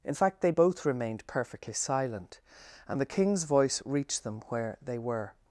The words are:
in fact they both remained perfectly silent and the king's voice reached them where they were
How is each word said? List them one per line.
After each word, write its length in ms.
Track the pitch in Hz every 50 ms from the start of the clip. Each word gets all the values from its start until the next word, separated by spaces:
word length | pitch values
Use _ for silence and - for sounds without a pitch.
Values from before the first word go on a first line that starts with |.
| _
in 100 | -
fact 300 | 147 - 196 196 - _
they 100 | - 175
both 360 | 160 - 170 185 180 - -
remained 400 | 151 131 123 120 113 110 107 -
perfectly 460 | - - 135 120 - - - - -
silent 680 | 107 - - - 135 135 135 127 110 98 87 - - - _ _ - - - - - - -
and 140 | - 104 135
the 40 | 135
king's 400 | - - 196 190 196 202 185 165
voice 360 | 147 147 139 135 131 - - -
reached 380 | - 139 143 139 - - -
them 180 | - 113 107 110 - -
where 280 | 120 117 113 110 101 _
they 180 | 139 135 123 120
were 340 | 113 123 117 110 104 98 - _ _ _